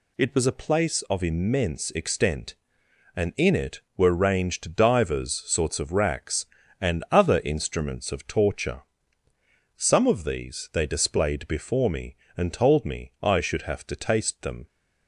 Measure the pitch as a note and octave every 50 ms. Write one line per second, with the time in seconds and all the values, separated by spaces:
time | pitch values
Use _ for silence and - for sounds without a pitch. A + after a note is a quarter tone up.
0 | _ _ _ - C3+ B2+ _ C3+ A#2+ C3 - - - - D#3 D#3+ E3 D#3 - -
1 | - _ G2 F#2 F2+ E2 D#2+ E2+ F2+ G#2 C3+ C#3 A#2+ E2+ C#2+ - - - - E2
2 | - - - - A#2+ G2 D2+ C2 A1+ - - _ _ _ _ _ _ _ _ _
3 | _ _ _ - F2 F2 - - D#3+ G3 E3 F2+ C#2 C2+ - - _ _ _ -
4 | F#2 F2+ F2 E2+ F#2+ G2 F#2+ F#2 F2+ F2+ - - - E2+ D#2+ - A2 A#2 B2 B2
5 | A2 E2+ D2+ C2+ C2 B1 - - - - - - E2 D2+ - - D2+ C#2+ E2+ G2
6 | G#2 F#2+ C#2+ B1 _ - - - - _ _ _ _ _ _ _ G2 F2 E2+ E2
7 | - _ - G3 G3+ D#3+ A#2+ D#2+ - C#2 D2+ D#2 - - - E2+ D2+ C#2 B1+ B1
8 | - - - C#2 - - - A2 G#2 G2+ G2 - - D2 B1 C2+ _ _ _ _
9 | _ _ _ _ _ _ _ _ _ _ _ _ _ _ _ _ - - - F3+
10 | B3+ C4 F#3 G2+ D2+ D2 C2 B1+ B1 B1+ C2+ - - - - E2+ D#2 C#2+ D#2+ D2+
11 | - - - - D#2+ D2 D2 C#2 - - D#2+ D2+ - - A#2+ C3 C3 A2 D#2 C2
12 | B1 B1 - _ _ _ _ - F2+ F2 - - A#2 C3+ D#3 D3+ - D#2 B1+ B1
13 | B1 - _ _ - G#2 G2 F2 - - - D2+ - - C#2+ - - - - -
14 | - - A2 A2 - - - _ - C#2+ A#1+ A#1+ - _ _ _ _ _ _ _
15 | _